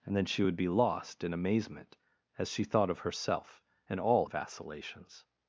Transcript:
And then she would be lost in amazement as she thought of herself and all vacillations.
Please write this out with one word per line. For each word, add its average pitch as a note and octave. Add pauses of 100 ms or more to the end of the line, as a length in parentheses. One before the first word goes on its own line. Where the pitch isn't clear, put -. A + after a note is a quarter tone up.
And G2
then G2
she -
would F#2
be F2+
lost F#2+
in E2+
amazement F#2 (400)
as F#2+
she G#2
thought G2+
of E2+
herself - (260)
and F#2+
all G2+
vacillations. - (240)